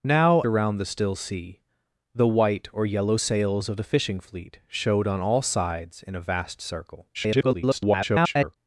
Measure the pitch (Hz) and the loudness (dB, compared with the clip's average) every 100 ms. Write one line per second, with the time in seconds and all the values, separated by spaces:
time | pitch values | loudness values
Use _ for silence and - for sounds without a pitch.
0 | 135 151 165 170 120 110 107 101 98 - | 2 4 6 6 4 2 2 -2 -6 -2
1 | 101 95 - 95 87 98 _ _ _ _ | -2 -2 -6 -8 -8 -18 _ _ _ _
2 | _ 120 120 113 107 101 - - 107 101 | _ 2 4 6 4 2 -6 -4 -2 0
3 | 101 110 - 107 101 101 95 104 104 147 | 0 0 0 0 0 -2 -4 -6 -2 -2
4 | - 95 - 92 87 - _ - 113 104 | -2 -8 -10 -14 -14 -20 _ -4 0 2
5 | 101 98 95 123 135 107 87 82 85 - | 2 -2 0 0 0 -2 -2 -4 -10 -16
6 | - 92 85 90 90 - - 82 - 78 | -12 -8 -4 -4 -4 -12 -10 -10 -10 -20
7 | _ - 107 113 131 107 127 - 104 101 | _ -6 0 2 2 0 0 0 2 2
8 | 98 151 170 147 139 _ | 2 2 2 2 -2 _